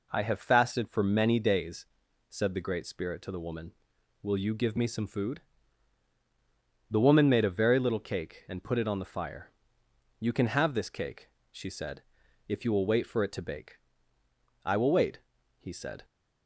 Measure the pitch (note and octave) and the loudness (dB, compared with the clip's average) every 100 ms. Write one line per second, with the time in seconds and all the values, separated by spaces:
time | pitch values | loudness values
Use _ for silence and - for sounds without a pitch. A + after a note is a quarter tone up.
0 | _ - G#2+ G#2 - A#2+ B2 - G#2+ - | _ -4 -2 -4 4 4 4 -2 -4 0
1 | G2+ G#2 A2 A#2 A2 F#2+ E2 F2 - _ | 2 2 4 2 4 2 0 -12 -18 _
2 | _ _ _ - G2+ F#2 E2+ F2 - - | _ _ _ -4 -2 -2 -4 -6 -6 -8
3 | F2+ E2 - F#2 E2+ D#2+ E2 _ _ _ | -6 -6 -8 -8 -6 -8 -12 _ _ _
4 | _ _ G2+ G2 G2+ A2 A#2 G#2+ A#2 - | _ _ -2 0 0 0 0 0 -2 -2
5 | G#2 G#2 G2+ D#3 _ _ _ _ _ _ | -6 -4 -6 -6 _ _ _ _ _ _
6 | _ _ _ _ _ _ _ _ _ G#2+ | _ _ _ _ _ _ _ _ _ 4
7 | B2+ D3+ D3 A#2+ G#2 F#2 A2 C3 B2 A2 | 6 8 6 4 2 2 2 4 2 -2
8 | - F#2+ D#2+ - - F#2 - A#2+ G#2+ G2+ | -4 -6 -6 -14 -10 -10 -4 -2 0 -4
9 | F#2 F#2+ D#2 - - _ _ _ _ _ | -4 -8 -8 -10 -18 _ _ _ _ _
10 | _ _ A2+ A#2+ A#2 C#3 D#3+ A#2+ - - | _ _ -4 0 2 2 0 -2 -6 -8
11 | D2 - - _ _ - F#2+ - D2+ - | -10 -10 -20 _ _ -12 -12 -8 -10 -10
12 | _ _ _ _ - G#2 A#2 G2+ F#2+ A2+ | _ _ _ _ -8 -4 0 2 4 2
13 | - A#2 G2 - D#2+ D2 - - _ _ | 0 -2 -2 -4 -8 -10 -12 -20 _ _
14 | _ _ _ _ _ _ - G#2 B2+ E3+ | _ _ _ _ _ _ -2 0 2 2
15 | E2+ - _ _ _ _ G2 F2 B1+ G#1 | 2 -2 _ _ _ _ -14 -10 -12 -12
16 | - _ _ _ | -18 _ _ _